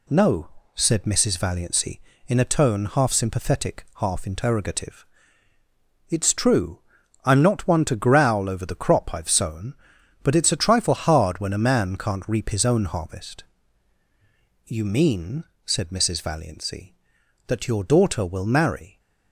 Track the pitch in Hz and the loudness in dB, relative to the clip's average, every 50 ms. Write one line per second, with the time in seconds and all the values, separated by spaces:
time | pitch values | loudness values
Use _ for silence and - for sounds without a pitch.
0 | _ _ 135 175 214 180 110 80 73 - - - _ _ _ - - - 117 101 | _ _ 2 4 4 4 2 -2 -4 -10 -20 -20 _ _ _ -2 0 0 0 0
1 | - 107 98 - - 107 95 - - 92 90 90 87 - - - - - - - | 0 -2 0 0 0 -2 -2 -2 -2 -2 -2 -4 -6 -4 -4 -4 -4 -6 -10 -14
2 | - - _ _ - - 123 123 123 - - - 151 123 104 101 104 101 - 139 | -20 -20 _ _ -6 -2 0 0 2 0 2 2 2 2 2 0 -4 -2 0 0
3 | 131 120 - - 120 107 - 120 - - 139 - - - - - - - _ - | 0 0 0 -2 -2 -2 -4 -4 0 0 -2 0 -2 -8 -8 -10 -20 -20 _ -6
4 | 113 98 90 - - 104 92 - - 120 117 107 87 87 - - - - - - | -4 -4 -4 -4 -6 -6 -6 -4 -2 -2 -2 -2 -2 -6 -8 -8 -10 -12 -16 -20
5 | _ _ _ _ _ _ _ _ _ _ _ _ _ _ _ _ _ _ _ _ | _ _ _ _ _ _ _ _ _ _ _ _ _ _ _ _ _ _ _ _
6 | _ _ 165 160 - - - - - 247 233 131 87 80 - _ _ _ _ _ | _ _ -4 -2 0 -2 -2 2 2 4 4 4 0 -2 -10 _ _ _ _ _
7 | _ _ _ _ _ 127 135 135 151 190 202 - - - 170 160 151 - 135 101 | _ _ _ _ _ 4 4 6 6 4 4 2 0 2 2 2 2 0 -2 0
8 | - 123 131 151 147 120 110 101 98 95 95 90 95 85 87 _ - - 170 127 | 4 4 6 6 6 4 2 0 -2 -4 -4 -6 -6 -8 -8 _ 2 2 2 2
9 | - - - 85 82 - - - 101 78 78 80 95 127 143 _ _ _ _ _ | 2 -4 -10 -8 -4 -2 0 0 0 -2 -6 -10 -14 -14 -14 _ _ _ _ _
10 | _ _ _ _ _ 139 131 170 165 - 170 - - - 226 240 - - 131 - | _ _ _ _ _ 2 2 4 2 2 0 0 2 2 2 2 4 0 -2 0
11 | - 170 160 139 104 90 87 92 101 95 101 104 113 123 135 120 98 90 98 - | 2 4 4 4 4 2 -2 -4 -4 -4 -2 0 2 2 2 2 0 -2 -4 -4
12 | - 110 98 95 - - 110 110 - - 110 98 - 123 120 113 104 90 - 87 | -4 -4 -4 -4 -4 -2 -2 -2 -2 -2 -2 0 2 2 2 2 0 -2 -4 -6
13 | 80 - - - - - - - - _ _ _ _ _ _ _ _ _ _ _ | -8 -8 -14 -16 -16 -16 -18 -20 -20 _ _ _ _ _ _ _ _ _ _ _
14 | _ _ _ _ _ _ _ _ _ _ _ _ _ - 120 110 107 101 98 127 | _ _ _ _ _ _ _ _ _ _ _ _ _ -8 -6 -4 -2 -2 2 2
15 | 175 160 113 90 80 90 123 160 - _ _ _ _ - - - 95 85 92 92 | 2 2 2 -2 -6 -8 -8 -10 -10 _ _ _ _ -6 -4 -4 -4 -6 -4 -4
16 | - - 87 - - 85 78 80 80 82 76 - - - - - 90 _ _ _ | -4 -4 -4 -6 -6 -8 -8 -8 -12 -16 -16 -12 -12 -10 -10 -12 -16 _ _ _
17 | _ _ _ _ _ _ _ _ _ - 127 - - - 117 104 95 - 143 170 | _ _ _ _ _ _ _ _ _ -6 -6 -4 -2 -4 -4 -4 2 4 4 4
18 | 202 175 - - 98 87 95 95 95 107 123 147 165 131 76 - - - _ _ | 4 4 0 -4 -4 -4 -4 -4 -2 0 2 2 2 0 -2 -6 -12 -20 _ _
19 | _ _ _ _ _ _ | _ _ _ _ _ _